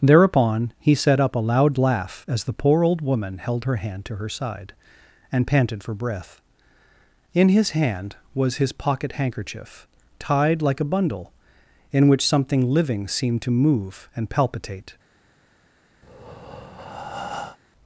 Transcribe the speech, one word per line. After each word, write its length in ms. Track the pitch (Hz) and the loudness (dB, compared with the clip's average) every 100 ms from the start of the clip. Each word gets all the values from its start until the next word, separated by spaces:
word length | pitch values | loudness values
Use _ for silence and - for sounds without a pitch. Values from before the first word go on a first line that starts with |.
Thereupon 680 | 135 156 190 143 113 110 117 _ | 8 8 6 4 2 0 -4 _
he 160 | - | 2
set 240 | 143 - 135 | 2 4 2
up 160 | 135 | 2
a 100 | 123 | 0
loud 320 | 110 120 147 131 | 0 2 2 2
laugh 480 | 131 113 92 - - | 0 0 -4 -14 -6
as 180 | 120 | -4
the 80 | - | -4
poor 300 | 110 143 160 | 0 2 4
old 180 | 170 175 | 2 0
woman 360 | 143 127 98 92 | -2 -2 -4 -6
held 280 | - 120 | -4 -4
her 100 | 120 | -2
hand 280 | 117 104 95 | -4 -4 -8
to 100 | - | -10
her 140 | 104 107 | -8 -8
side, 440 | - 127 98 95 _ _ _ _ _ _ | -8 -8 -8 -14 _ _ _ _ _ _
and 180 | 131 123 | -2 2
panted 360 | 143 120 107 | 2 0 -4
for 100 | 107 | -8
breath. 480 | 104 120 98 - - _ _ _ _ _ _ _ _ _ | -6 -6 -6 -10 -20 _ _ _ _ _ _ _ _ _
In 160 | 175 190 | 2 4
his 220 | 202 214 | 4 2
hand 440 | 156 143 92 101 - _ | 0 0 -2 -10 -14 _
was 220 | 131 131 - | -2 -2 0
his 160 | 131 | -2
pocket 420 | - 151 131 139 | -2 -4 -2 -4
handkerchief, 760 | - 135 - - - - - _ _ _ _ | -4 -4 -4 -10 -12 -16 -20 _ _ _ _
tied 440 | - 143 151 165 | -2 2 2 2
like 180 | 147 135 | 0 0
a 100 | 147 | -2
bundle, 440 | 190 175 98 87 _ _ _ _ _ _ | 0 0 -4 -10 _ _ _ _ _ _
in 160 | 135 139 | 4 6
which 200 | 135 - | 6 4
something 420 | 147 135 135 123 | 0 2 0 2
living 380 | 147 151 104 98 | 2 0 -4 -4
seemed 340 | - 123 117 | -4 -2 -2
to 100 | 123 | 0
move 560 | 120 151 127 95 - - - | 2 4 2 -2 -14 -12 -8
and 140 | 110 | -4
palpitate. 640 | - 131 101 - 95 - - _ _ _ _ _ _ _ _ _ _ - - - - - - - - - - - - - - - - _ _ | 0 0 -2 -10 -14 -14 -20 _ _ _ _ _ _ _ _ _ _ -20 -20 -20 -20 -18 -18 -18 -20 -16 -14 -12 -10 -10 -10 -12 -16 _ _